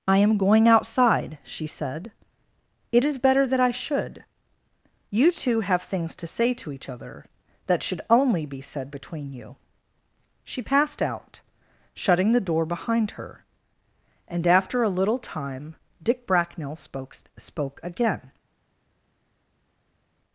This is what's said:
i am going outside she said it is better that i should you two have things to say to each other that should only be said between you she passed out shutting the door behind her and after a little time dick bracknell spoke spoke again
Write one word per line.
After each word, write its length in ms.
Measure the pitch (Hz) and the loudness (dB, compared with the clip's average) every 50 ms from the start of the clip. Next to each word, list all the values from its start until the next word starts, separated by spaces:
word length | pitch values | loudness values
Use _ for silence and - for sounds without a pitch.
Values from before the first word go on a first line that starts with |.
| _ | _
i 100 | - 190 | 2 4
am 220 | 196 202 214 220 196 | 4 4 4 4 2
going 280 | 190 190 214 220 220 | 4 4 6 6 8
outside 680 | 233 226 226 - - - 262 247 233 170 127 - - 156 - _ | 6 6 6 4 0 2 2 4 4 4 2 -2 -6 -12 -14 _
she 240 | - - - 156 | -14 -8 -6 -6
said 440 | 147 - - 151 131 135 160 185 220 _ _ _ _ _ _ _ _ _ _ _ _ _ _ _ _ | -6 -4 -4 -4 -4 -4 -6 -8 -12 _ _ _ _ _ _ _ _ _ _ _ _ _ _ _ _
it 140 | - 240 247 | 2 2 2
is 140 | 302 277 254 | 2 -2 2
better 280 | - 262 262 269 269 | 2 2 4 4 2
that 120 | 233 262 254 | 2 2 2
i 100 | 254 247 | 2 0
should 560 | 233 - - - 302 226 127 - - - - _ _ _ _ _ _ _ _ _ _ _ _ _ _ _ _ _ | 0 -4 -4 -2 -2 -2 -2 -4 -10 -14 -20 _ _ _ _ _ _ _ _ _ _ _ _ _ _ _ _ _
you 200 | 196 214 269 349 | 0 4 4 4
two 300 | 349 - - 262 233 226 | 2 2 -2 0 0 0
have 220 | 196 180 185 180 - | 2 2 0 0 0
things 320 | - - 180 165 165 - | -4 -4 -4 -2 -4 -6
to 120 | - - | -8 -10
say 260 | 160 - - 233 247 247 | -10 -2 0 0 0 0
to 160 | - - 165 | -2 -6 -8
each 180 | 139 135 - | -8 -8 -8
other 380 | - 127 123 131 123 120 143 - _ _ _ _ _ _ _ _ | -10 -10 -10 -10 -12 -12 -14 -18 _ _ _ _ _ _ _ _
that 160 | - 180 160 | 0 0 2
should 200 | - - 185 160 - | 2 -2 -4 -4 2
only 380 | - 226 247 277 262 208 165 151 | 4 4 4 4 2 0 0 -2
be 160 | 143 139 131 | -4 -8 -10
said 280 | 135 - - 139 131 139 | -10 -8 -6 -8 -6 -6
between 400 | 147 135 - - 170 151 143 139 | -10 -12 -10 -10 -8 -8 -8 -8
you 280 | 135 123 113 104 127 _ _ _ _ _ _ _ _ _ _ _ _ _ _ _ _ _ _ | -10 -10 -12 -14 -16 _ _ _ _ _ _ _ _ _ _ _ _ _ _ _ _ _ _
she 180 | - - 254 | -8 -8 -8
passed 400 | 214 - 269 277 302 - - - | -2 0 2 2 2 0 -2 -4
out 400 | 170 131 120 98 - _ - - _ _ _ _ _ _ _ _ _ _ _ | -2 -2 -2 -6 -10 _ -20 -20 _ _ _ _ _ _ _ _ _ _ _
shutting 380 | - - - 180 170 190 214 | -2 2 2 4 4 4 2
the 80 | 233 247 | 2 2
door 240 | 190 175 160 160 165 | 2 2 0 0 0
behind 480 | 160 170 - - - 226 233 220 202 | 0 -4 -6 -2 -2 0 0 0 -2
her 320 | - - 117 87 - - _ _ _ _ _ _ _ _ _ _ _ _ _ _ _ _ _ | -4 -10 -12 -12 -12 -18 _ _ _ _ _ _ _ _ _ _ _ _ _ _ _ _ _
and 200 | _ 170 175 160 | _ -4 0 4
after 340 | 175 175 190 190 - - 247 | 4 4 4 4 2 0 0
a 80 | 240 208 | 0 2
little 280 | 185 180 190 202 233 | 2 2 2 2 0
time 580 | 262 - - - 160 139 139 135 131 147 156 160 _ _ _ _ _ | -2 -4 -8 -8 -6 -6 -6 -6 -8 -10 -12 -16 _ _ _ _ _
dick 240 | 160 220 233 - _ | 0 0 0 0 _
bracknell 500 | - 190 175 170 - - - 151 139 156 | 2 2 2 2 0 -6 -8 -8 -8 -8
spoke 400 | - - - - 135 135 - - - _ _ _ | -10 -12 -10 -10 -10 -10 -10 -14 -18 _ _ _
spoke 420 | - - - _ - 147 139 _ - - | -16 -16 -10 _ -4 -4 -4 _ -8 -10
again 480 | 180 175 - 240 220 160 - - 131 _ _ _ _ _ _ _ _ _ _ _ _ _ _ _ _ _ _ _ _ _ _ _ _ _ _ _ _ _ _ _ _ _ _ _ _ _ _ _ _ | -10 -2 0 0 0 0 -2 -8 -18 _ _ _ _ _ _ _ _ _ _ _ _ _ _ _ _ _ _ _ _ _ _ _ _ _ _ _ _ _ _ _ _ _ _ _ _ _ _ _ _